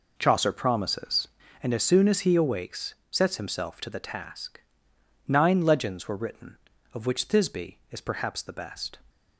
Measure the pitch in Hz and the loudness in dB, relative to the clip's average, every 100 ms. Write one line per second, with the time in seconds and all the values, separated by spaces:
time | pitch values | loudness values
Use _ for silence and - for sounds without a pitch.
0 | _ _ 147 110 101 - 127 117 95 - | _ _ 4 4 2 0 0 0 -2 -4
1 | - - - _ - - 127 117 - 185 | -4 -4 -4 _ -20 -8 -2 0 4 6
2 | 202 196 180 170 151 98 90 - - - | 6 4 4 4 4 0 -6 -10 -12 -14
3 | _ - 190 - 101 - 82 - - 101 | _ 0 0 0 -6 -4 -6 -8 -10 -10
4 | - 101 80 - - - _ _ _ _ | -8 -10 -10 -14 -16 -16 _ _ _ _
5 | _ _ - 143 165 190 160 151 107 90 | _ _ 0 4 4 4 4 4 2 -6
6 | - 101 110 - - - _ _ _ 120 | -8 -6 -6 -8 -20 -20 _ _ _ -6
7 | 117 123 - 214 185 - 87 _ _ - | -4 -2 2 2 2 -4 -10 _ _ -10
8 | - 107 113 - - 92 85 - - - | -6 -4 -4 -6 -8 -10 -12 -10 -14 -14
9 | _ _ _ | _ _ _